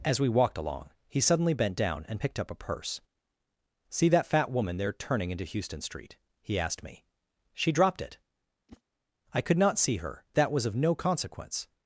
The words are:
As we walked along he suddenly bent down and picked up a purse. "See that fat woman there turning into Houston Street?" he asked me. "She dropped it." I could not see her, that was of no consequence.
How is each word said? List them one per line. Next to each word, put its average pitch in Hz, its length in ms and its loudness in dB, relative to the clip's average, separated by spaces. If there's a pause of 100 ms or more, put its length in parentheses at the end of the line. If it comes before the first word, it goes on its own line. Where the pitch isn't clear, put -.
As 131 160 0
we 135 100 4
walked 117 280 4
along 73 320 -6 (180)
he 139 140 -2
suddenly 170 320 4
bent 107 240 0
down 80 300 -2
and 107 140 -6
picked - 200 -4
up 98 120 -6
a 85 40 -8
purse. - 460 -8 (920)
"See 170 180 2
that 160 180 6
fat 151 240 2
woman 101 260 0
there 101 160 -2
turning 92 380 -2
into 90 140 -4
Houston 80 360 -6
Street?" - 360 -12 (240)
he 101 180 -2
asked 82 240 -4
me. - 220 -16 (480)
"She - 200 -2
dropped 180 280 2
it." - 180 -12 (1160)
I - 80 0
could 165 160 2
not 196 220 4
see 120 180 0
her, 78 260 -8 (120)
that 143 160 4
was 131 140 0
of 104 80 0
no 156 220 2
consequence. - 720 -4 (180)